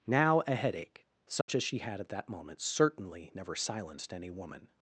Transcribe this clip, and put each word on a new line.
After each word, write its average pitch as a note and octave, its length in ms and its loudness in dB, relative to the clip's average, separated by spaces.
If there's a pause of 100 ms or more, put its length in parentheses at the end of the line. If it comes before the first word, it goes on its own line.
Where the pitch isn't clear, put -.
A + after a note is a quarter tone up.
Now D#3 400 6
a C3+ 80 4
headache, G#2 500 -2 (220)
such - 260 -2
as B2+ 80 4
she - 160 -2
had G#2 220 -4
at G2+ 100 -8
that G2 180 -4
moment, D#2 320 -10
certainly F#2 760 0
never F2 200 -8
silenced F2+ 600 -6
any F2+ 160 -8
woman. F2+ 400 -12 (240)